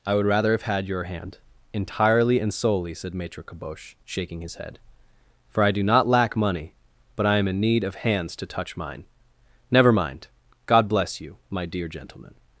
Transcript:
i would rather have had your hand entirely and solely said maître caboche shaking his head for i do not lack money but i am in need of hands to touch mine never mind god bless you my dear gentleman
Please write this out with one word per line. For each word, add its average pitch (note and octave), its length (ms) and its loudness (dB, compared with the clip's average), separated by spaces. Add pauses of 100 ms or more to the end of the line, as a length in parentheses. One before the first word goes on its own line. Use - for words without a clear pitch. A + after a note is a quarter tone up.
i G2+ 100 0
would G#2 100 2
rather G#2+ 260 2
have A2 120 0
had G2 240 -2
your F#2 160 -4
hand F2+ 340 -10 (360)
entirely A2+ 680 2
and G#2 140 -2
solely F#2 400 -2
said F2 200 -10
maître F2 320 -10
caboche - 500 -14 (100)
shaking E2+ 360 -8
his E2 140 -12
head - 240 -14 (720)
for G#2+ 120 2
i G2+ 80 4
do G2+ 120 0
not A2+ 240 4
lack A#2+ 280 2
money F#2 380 -2 (420)
but G#2 100 0
i G#2 120 4
am G2 100 2
in F#2+ 120 -2
need A2+ 240 2
of F#2+ 120 -4
hands F#2+ 420 -2
to - 80 -8
touch - 300 -8
mine D2+ 300 -10 (640)
never B2+ 220 6
mind E2 360 0 (380)
god A2+ 220 6
bless G2+ 340 -2
you D2 160 -14 (120)
my F2+ 160 -4
dear F2 220 -6
gentleman - 480 -14 (240)